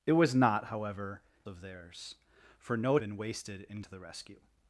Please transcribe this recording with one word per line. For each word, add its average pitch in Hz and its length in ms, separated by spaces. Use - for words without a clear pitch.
It 156 80
was 160 200
not, 117 320
however, 101 560
of 90 140
theirs, 90 540
for - 200
no 131 220
been 104 180
wasted 104 460
in 104 200
to - 80
the 95 100
rescue. 90 400